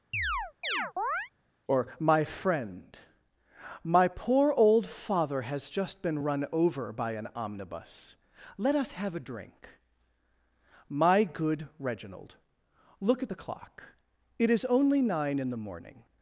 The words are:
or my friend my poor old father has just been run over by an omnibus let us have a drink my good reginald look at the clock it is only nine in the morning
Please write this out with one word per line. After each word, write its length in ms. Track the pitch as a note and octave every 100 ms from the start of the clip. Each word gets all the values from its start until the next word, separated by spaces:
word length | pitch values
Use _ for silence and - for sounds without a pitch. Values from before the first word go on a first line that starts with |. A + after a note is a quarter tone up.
| _ - C6+ C6+ F#5 _ - A#4 E4 F4+ A#4 E5 B5 _ _ _ -
or 280 | C3+ B2 -
my 260 | D#3 D#3
friend 720 | D3 - F#3+ D#3+ G#2+ F#2 - - - _ _ _ _ - - -
my 240 | E3 F3 F3+
poor 460 | F3+ - C4+ C#4+
old 340 | D4 G#3+ A3 F#3
father 560 | - - F#3 D3+ C#3
has 260 | A#2+ C#3+ -
just 320 | G3 F#3 -
been 180 | F3 D3+
run 280 | D3 C#3+ C#3+
over 420 | D#3+ E3+ C#3+ A2
by 200 | A2 A2+
an 140 | A2 A2
omnibus 800 | A#2+ G#2+ G#2 F2+ E2+ - - - - _ - - -
let 180 | A#3
us 180 | D4 B3+
have 220 | - G3+
a 40 | E3
drink 600 | C3 A2+ G2 _ - - _ _ _ _ _ _ _ _ _ - _
my 340 | C#3+ E3 G3
good 440 | G3+ D3 D#3 D3+ D3+ -
reginald 560 | C3+ A2 G2+ F#2 F#2+ - _ _ _ _ _ _
look 220 | G3 B3+
at 80 | -
the 60 |
clock 600 | F#3 - - - - - _ _ _ _ _
it 120 | A3+
is 140 | A3+
only 360 | - B3 C#4+ C#4+
nine 380 | A#3+ E3 C#3+ C#3
in 120 | C3
the 60 | A#2+
morning 460 | G#2 E2+ - B2 _ _